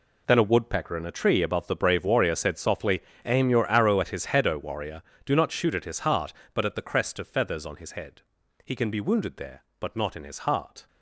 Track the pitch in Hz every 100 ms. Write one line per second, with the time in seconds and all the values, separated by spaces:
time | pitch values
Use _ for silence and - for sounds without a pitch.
0 | _ _ - 120 104 117 113 92 - 85
1 | 85 - 208 117 82 87 - 90 92 90
2 | 95 117 87 82 101 82 - 98 107 92
3 | _ - - 131 131 120 95 113 110 98
4 | 87 - - 143 98 78 71 71 76 80
5 | _ _ - 143 165 - 170 92 85 -
6 | 156 113 73 - - - 104 - - 131
7 | - - 90 - 107 80 78 73 80 -
8 | 76 - _ _ _ _ - 127 113 104
9 | 113 226 104 - 71 64 _ _ 90 110
10 | 104 82 71 - - 113 67 - _ _